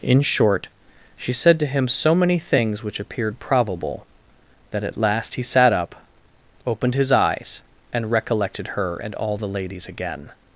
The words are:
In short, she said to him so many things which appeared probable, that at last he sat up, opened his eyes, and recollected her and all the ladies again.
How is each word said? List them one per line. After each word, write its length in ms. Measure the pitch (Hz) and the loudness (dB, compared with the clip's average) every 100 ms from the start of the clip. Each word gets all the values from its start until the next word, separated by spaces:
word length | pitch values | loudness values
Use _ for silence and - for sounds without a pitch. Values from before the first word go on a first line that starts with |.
In 180 | - 131 | 4 4
short, 460 | 143 - 110 95 - _ - - - - | 4 2 4 2 -4 _ -20 -20 -20 -10
she 160 | - | -4
said 260 | 123 175 160 | 2 4 4
to 60 | 147 | 2
him 220 | 139 131 | 0 0
so 280 | - 160 175 | 2 2 4
many 220 | 180 175 | 4 0
things 460 | - 131 113 104 | 2 0 2 -2
which 160 | 107 - | -6 -8
appeared 400 | 107 - 110 107 | -8 -4 -4 -4
probable, 680 | - 131 107 87 76 - - _ _ _ _ _ _ | 0 2 2 -2 -6 -6 -14 _ _ _ _ _ _
that 140 | 104 | -4
at 120 | 104 - | -4 0
last 380 | 107 110 - | 0 0 -2
he 80 | - | -4
sat 300 | 120 131 123 | 0 4 4
up, 220 | 95 87 - _ _ _ _ _ _ | 4 -4 -10 _ _ _ _ _ _
opened 300 | - 113 127 | -6 -2 0
his 160 | 131 131 | 0 2
eyes, 500 | 120 87 - - - _ _ _ | 4 4 0 -6 -10 _ _ _
and 180 | 120 110 | -6 0
recollected 580 | 113 - 110 98 - 92 | -2 0 -2 -2 -6 -8
her 260 | - 92 85 | -4 -4 -6
and 120 | 110 | -8
all 220 | - 110 104 | -6 -4 -4
the 100 | 104 | -4
ladies 400 | 98 92 95 - | -4 -6 -8 -10
again. 420 | 87 90 73 73 - _ | -8 -8 -8 -14 -20 _